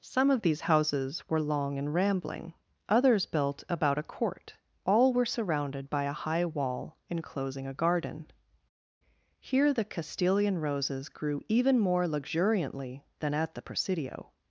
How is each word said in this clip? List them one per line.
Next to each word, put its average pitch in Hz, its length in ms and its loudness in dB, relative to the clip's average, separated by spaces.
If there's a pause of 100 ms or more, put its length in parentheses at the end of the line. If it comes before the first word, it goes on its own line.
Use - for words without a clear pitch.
Some 269 280 2
of 262 100 2
these 156 200 2
houses 151 680 2
were 160 120 2
long 143 360 0
and 143 160 -2
rambling, 185 600 -2 (340)
others 240 380 4
built 143 420 -2
about 151 300 0
a 151 40 -6
court; - 520 -6 (280)
all 240 300 4
were 247 140 2
surrounded 147 640 -2
by 143 140 0
a 143 140 -4
high 165 240 0
wall, 143 540 -4 (100)
enclosing 135 600 -4
a 135 60 -6
garden 160 520 -2 (1160)
here 285 300 2
the 220 120 0
Castilian 190 760 0
roses 139 500 -2
grew 147 380 -2
even 247 320 2
more 180 280 2
luxuriantly 151 960 -2 (160)
than 147 140 -2
at 156 220 -2
the - 60 -8
Presidio. - 720 -6 (160)